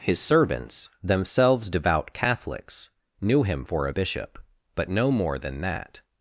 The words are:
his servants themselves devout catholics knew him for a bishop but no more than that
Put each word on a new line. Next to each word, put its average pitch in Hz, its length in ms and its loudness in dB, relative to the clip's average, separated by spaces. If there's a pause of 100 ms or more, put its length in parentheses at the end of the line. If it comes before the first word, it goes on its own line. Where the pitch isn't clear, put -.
his - 180 2
servants - 680 2 (140)
themselves 104 640 2
devout 82 420 0
catholics - 800 -4 (320)
knew 123 220 2
him 82 200 -2
for 73 240 -2
a 69 60 -2
bishop - 480 -4 (380)
but - 140 -2
no 113 220 0
more 85 280 0
than 69 220 -8
that - 400 -8 (200)